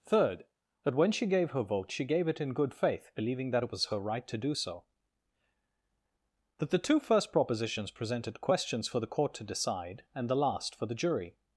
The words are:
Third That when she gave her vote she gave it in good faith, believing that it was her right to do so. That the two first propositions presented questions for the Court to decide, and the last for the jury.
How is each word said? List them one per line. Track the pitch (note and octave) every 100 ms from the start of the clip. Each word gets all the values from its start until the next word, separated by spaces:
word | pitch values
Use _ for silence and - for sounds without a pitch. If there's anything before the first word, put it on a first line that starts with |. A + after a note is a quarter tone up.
Third | - A3 C3 F2+ - _ _ _
That | D3
when | B2+ F#3
she | G#3+
gave | G#3+ F#3 E3+
her | C3+
vote | G2 G2+ F#2
she | -
gave | C3 D#3+ E3
it | D#3
in | C#3+
good | B2+ C#3
faith, | - F3 F#2 -
believing | - A2 B2+ C3
that | A#2+
it | A#2
was | G2 -
her | G#2
right | G2+ A#2 -
to | A#2
do | C#3
so. | D3 - F2 _ _ _ _ _ _ _ _ _ _ _ _ _ _ _ _ _ _
That | D3+
the | F3+
two | - D4+
first | - A3 -
propositions | E3 B2+ A2 A2+ - G2
presented | - A2 A#2+ A2+ -
questions | - - - A#2+ G#2+
for | B2
the | A2
Court | - C#3+
to | -
decide, | G#2+ - - G2 F2 G2+ _
and | C3 A#2+
the |
last | C3 C#3+ G2+ -
for | - A2+
the |
jury. | A#2 E3+ C3+ E2+ _ _